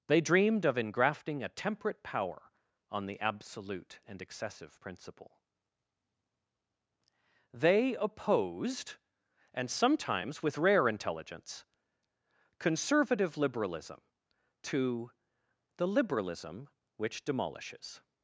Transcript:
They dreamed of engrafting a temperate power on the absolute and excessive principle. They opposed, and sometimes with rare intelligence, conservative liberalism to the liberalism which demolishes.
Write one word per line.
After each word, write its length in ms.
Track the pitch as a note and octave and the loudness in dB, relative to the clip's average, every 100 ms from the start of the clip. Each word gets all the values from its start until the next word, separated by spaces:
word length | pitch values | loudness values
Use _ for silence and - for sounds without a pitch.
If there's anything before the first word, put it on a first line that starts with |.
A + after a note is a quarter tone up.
| - | 6
They 140 | D#3 | 4
dreamed 440 | D3+ F3+ G#3 A3 | 6 6 6 4
of 120 | E3+ B2 | 2 2
engrafting 640 | A2 G#2 C3 D3+ - D3 | -2 4 4 2 -6 -4
a 60 | G2+ | -6
temperate 540 | - G3 A3 G#3+ - | -4 -4 -2 -4 -4
power 480 | - B2+ F#2+ D2+ - _ _ _ _ | -6 -2 -2 -6 -18 _ _ _ _
on 160 | G#2 | -4
the 140 | G2 G2 | -4 -2
absolute 800 | A2 G#2 - - G2 F#2 - - | -2 -2 -12 -12 -8 -8 -10 -20
and 160 | - F#2+ | -16 -14
excessive 600 | F#2 - G#2+ - D#2 _ | -12 -8 -10 -10 -18 _
principle. 640 | F#2+ F2+ - - - _ _ _ _ _ _ _ _ _ _ _ _ _ _ _ _ _ _ _ _ _ _ | -16 -14 -16 -18 -20 _ _ _ _ _ _ _ _ _ _ _ _ _ _ _ _ _ _ _ _ _ _
They 440 | A#2+ D#3 G3+ C4 A3+ | 2 4 6 2 0
opposed, 1000 | G#3 - - D#3+ F#2 F2 A#3 C4 - - _ _ _ _ _ | -4 -4 2 2 2 -2 -6 -6 -12 -16 _ _ _ _ _
and 160 | - B2 | -6 -6
sometimes 720 | - B3 D4+ - G2 G2+ D#3 | 2 4 4 2 -2 -2 -4
with 160 | D3+ C#3+ | -4 2
rare 300 | F3+ G3+ B2 | 4 6 4
intelligence, 760 | G#2+ G2 D#2+ D#2 E2 - - - _ _ _ _ _ _ _ _ _ | 0 -4 -6 -8 -14 -14 -16 -18 _ _ _ _ _ _ _ _ _
conservative 800 | F3 D#3+ - D4 C#4 A3 F#3 D3 | -2 0 2 4 4 2 0 0
liberalism 640 | C#3+ A#2 G2+ E2 - - _ _ _ _ _ _ | 0 0 -4 -4 -10 -18 _ _ _ _ _ _
to 480 | - C#3+ B2+ A#2+ A#2+ _ _ _ _ _ _ - | -4 -2 0 -2 -8 _ _ _ _ _ _ -4
the 100 | F3+ | 0
liberalism 840 | G#3+ A3 A#2+ F#2 E2 D#2+ F2+ C#3 _ _ - | 2 2 0 -2 -6 -8 -12 -14 _ _ -4
which 260 | G#2+ - | -4 -4
demolishes. 800 | - C3 E2+ - - - - - _ _ | -4 -2 -2 -4 -14 -14 -16 -20 _ _